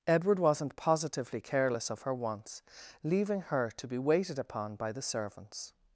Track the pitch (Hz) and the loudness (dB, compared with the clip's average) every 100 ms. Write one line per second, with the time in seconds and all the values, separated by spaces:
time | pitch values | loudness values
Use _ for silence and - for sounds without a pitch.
0 | - 165 180 190 165 151 147 - - 160 | 4 4 4 6 6 4 -2 -2 2 2
1 | 151 - 120 123 - 139 131 117 - 107 | 2 -4 -4 -6 0 2 2 0 -4 -6
2 | 135 127 113 104 - - _ - - - | -4 -2 -2 -4 -10 -16 _ -20 -20 -8
3 | 151 190 208 202 175 139 117 - 120 123 | 0 0 0 -2 0 0 0 -4 -6 -2
4 | 135 165 180 135 123 113 107 104 110 113 | 4 4 2 -4 -4 -4 -6 -4 -4 -4
5 | - 117 104 - 98 - - _ _ | -4 -4 -4 -8 -14 -12 -14 _ _